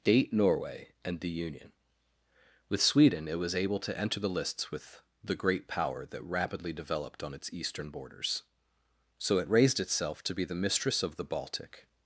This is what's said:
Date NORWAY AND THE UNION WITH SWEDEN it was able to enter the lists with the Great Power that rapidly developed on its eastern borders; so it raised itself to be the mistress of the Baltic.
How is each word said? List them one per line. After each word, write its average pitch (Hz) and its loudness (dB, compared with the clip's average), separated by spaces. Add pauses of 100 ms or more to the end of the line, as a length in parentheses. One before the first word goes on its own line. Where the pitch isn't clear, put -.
Date 120 6
NORWAY 82 2 (120)
AND 90 -2
THE 90 -4
UNION 82 -6 (960)
WITH 101 0
SWEDEN 98 6
it 78 -2
was 87 -2
able 98 0
to - -6
enter 104 -2
the 101 -2
lists - -4
with - -10 (240)
the 107 -2
Great 92 0
Power 67 -2
that - -10
rapidly 85 -4
developed 76 -6
on 71 -8
its - -12
eastern 76 -8
borders; - -6 (760)
so - 2
it 82 0
raised 117 6
itself 82 -4
to - -4
be 90 -2
the 85 -4
mistress 98 0
of 85 -6
the - -6
Baltic. - -8 (200)